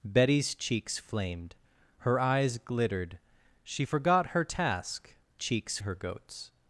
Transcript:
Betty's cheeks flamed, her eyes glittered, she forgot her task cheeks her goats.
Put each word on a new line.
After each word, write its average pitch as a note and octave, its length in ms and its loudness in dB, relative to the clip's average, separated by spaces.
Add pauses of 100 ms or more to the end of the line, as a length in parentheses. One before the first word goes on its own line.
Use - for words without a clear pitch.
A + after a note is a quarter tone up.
Betty's B2+ 520 4
cheeks - 420 -4
flamed, F2 580 -6 (440)
her B2 200 2
eyes C3 380 2
glittered, G2+ 640 -2 (440)
she - 220 -4
forgot E3+ 420 2
her E3+ 160 0
task - 720 -4 (220)
cheeks - 480 -4
her G2 120 -4
goats. - 560 -10 (180)